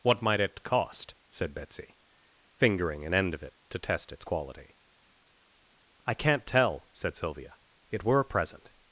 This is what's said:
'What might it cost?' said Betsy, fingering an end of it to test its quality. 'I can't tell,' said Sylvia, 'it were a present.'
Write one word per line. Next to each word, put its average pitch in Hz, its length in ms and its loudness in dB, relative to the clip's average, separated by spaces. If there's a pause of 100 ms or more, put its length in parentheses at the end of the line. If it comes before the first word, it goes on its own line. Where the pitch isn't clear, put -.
'What 120 200 4
might 107 180 2
it 98 240 -2
cost?' - 500 -2 (160)
said 80 240 -6
Betsy, - 440 -12 (600)
fingering 87 480 2
an 82 80 -2
end 92 200 2
of 76 100 -10
it 67 100 -14 (160)
to - 100 -8
test - 320 -4
its - 140 -16
quality. 73 520 -8 (1300)
'I 117 80 0
can't 147 320 2
tell,' 117 480 2
said - 240 -4
Sylvia, 73 400 -8 (340)
'it 104 140 -6
were 127 160 4
a 131 40 0
present.' - 480 -4 (200)